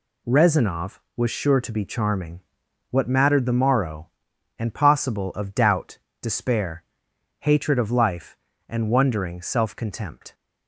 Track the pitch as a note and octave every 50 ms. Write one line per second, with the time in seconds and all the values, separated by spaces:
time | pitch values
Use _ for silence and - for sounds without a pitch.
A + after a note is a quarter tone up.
0 | _ _ _ _ _ B2 B2 C#3+ E3 F3 C#3+ D#3 A#2+ G2 E2+ E2+ E2+ G2+ - _
1 | _ _ _ - A#2+ A2+ - - - D3 C#3 C3 - - G#2+ G#2+ G2+ - - B2
2 | A2 G#2 G#2 F#2+ F2 D#2+ F2 F2 _ _ _ _ _ _ _ _ _ _ - C3
3 | - - B2+ C3 C3+ D3 D3 C#3 B2 B2 A#2+ B2 B2+ C#3 C3 A2+ F2+ D#2 D#2 D#2
4 | D#2 _ _ _ _ _ _ _ _ _ _ - A2+ A#2 - - D3+ C#3+ D3 C#3
5 | - C3+ A2 G2+ F#2+ F#2+ - F#2+ G#2 G2 - - A#2 G#2+ G2 F2+ - - - _
6 | _ _ _ _ - A#2 - - - C3 A#2+ A2 G2 E2+ D#2+ E2+ _ _ _ _
7 | _ _ _ _ _ _ _ _ - D3 D3 C#3+ - - C#3+ B2 A#2 G#2 A#2+ B2
8 | A#2 G2+ F2 F2 - - - _ _ _ _ _ _ - - A#2 A2+ G#2+ A2+ B2+
9 | C3+ C3+ A2+ G#2 F#2 F2 F2 F2+ F2 - - B2 A2+ G#2+ - - A#2+ G#2+ - -
10 | A2 E2 A#1+ _ _ - _ _ _ _ _ _ _